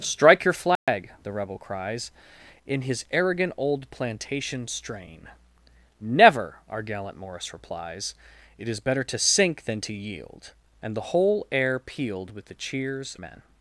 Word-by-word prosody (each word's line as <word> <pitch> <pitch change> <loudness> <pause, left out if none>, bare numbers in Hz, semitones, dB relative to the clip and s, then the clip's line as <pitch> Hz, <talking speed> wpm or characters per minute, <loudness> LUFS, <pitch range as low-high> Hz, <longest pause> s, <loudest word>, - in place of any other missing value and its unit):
"Strike - - +8
your 180 - +4
flag!" 180 +1 0
the 100 - -10
rebel 100 -2 -7
cries, 105 +4 -7 0.5
In 140 0 -3
his 130 -3 -4
arrogant 180 +1 +1
old 135 0 -2
plantation 130 +2 -6
strain. 90 -10 -10 0.7
"Never!" 110 +3 +7
our 110 0 -7
gallant 100 -2 -8
Morris 95 -2 -10
replies; 85 +4 -9 0.4
"It 110 - -8
is 110 -2 -4
better 130 +4 0
to 120 - -6
sink 180 -6 +5
than 110 -2 -5
to 110 - -6
yield!" 100 -1 -12 0.3
And 110 - -8
the 110 - -7
whole 195 +4 +3
air 130 -1 +1
pealed 100 -12 -8
With 100 -2 -16
the - - -18
cheers 135 0 -6
men. 85 -2 -17
115 Hz, 150 wpm, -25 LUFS, 100-135 Hz, 0.7 s, Strike